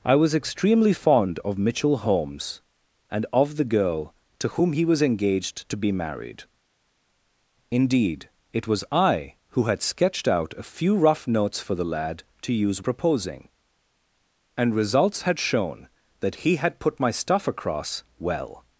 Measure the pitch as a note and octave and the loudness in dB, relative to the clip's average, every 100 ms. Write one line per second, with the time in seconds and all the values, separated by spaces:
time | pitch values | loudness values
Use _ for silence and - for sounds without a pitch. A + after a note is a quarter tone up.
0 | - C#3 D#3+ D3+ - - G3 A3+ G#3+ F3+ | 4 4 4 2 -2 0 4 6 4 4
1 | E3 C3 F#2+ E2 G2+ G2 G#2 A#2 D3 C3+ | 4 4 2 -2 -4 0 -2 0 0 0
2 | G2+ F#2 D2 D2 - - _ _ _ _ | 2 0 0 -8 -10 -12 _ _ _ _
3 | _ G#2+ A2 B2 D3 D3+ C3 G#2+ F#2+ D#2+ | _ -6 0 0 0 0 0 2 0 -2
4 | D2+ _ _ _ A#2+ - F3 D3 E3 D#3 | -8 _ _ _ -6 0 0 2 2 2
5 | C#3+ G#2+ G2+ F#2+ - - - G#2 G#2 F#2+ | 2 2 2 0 -2 -12 -10 -4 -2 -2
6 | D#2+ B1+ A#1 - - _ _ _ _ _ | -4 -8 -12 -14 -20 _ _ _ _ _
7 | _ _ _ _ _ _ _ B2 C3 B2+ | _ _ _ _ _ _ _ 0 4 4
8 | G2+ D2 - _ _ A2+ A2 G#2 - D#3+ | 2 -2 -12 _ _ -6 0 -2 0 2
9 | F#3+ F#2 C#2 _ _ - A2 G2 - - | 2 0 -4 _ _ -2 0 0 -2 0
10 | F#3 - - F2 D#2+ - - - F3 G#3 | 0 0 0 0 -2 -10 -16 -4 0 4
11 | D#3 D#3 - A2+ G#2 - - F2+ E2+ D#2+ | 4 2 0 0 0 -4 -4 -4 -2 -2
12 | D#2 E2 - _ - A#2 G#2 F#2+ A2 A#2+ | -4 -8 -14 _ -4 0 0 0 -4 -2
13 | E3+ C#3 F#2 C2 - _ _ _ _ _ | 0 0 -2 -10 -18 _ _ _ _ _
14 | _ _ _ _ _ - A#2+ A2 G#2 B2+ | _ _ _ _ _ -2 0 2 2 2
15 | G3 - F#3 E3 - B2 F2 A1+ - _ | 2 0 -2 -2 -2 -2 -2 -8 -18 _
16 | _ _ G2 - D#3 E3 E3 - D3+ - | _ _ -4 -2 -2 0 -2 -2 -4 0
17 | B2+ - - G3 - - - D2+ C#2+ - | -2 -2 -2 -2 -2 -4 -6 -4 -6 -10
18 | _ _ E2+ D#2+ B1 - _ | _ _ -4 -4 -8 -14 _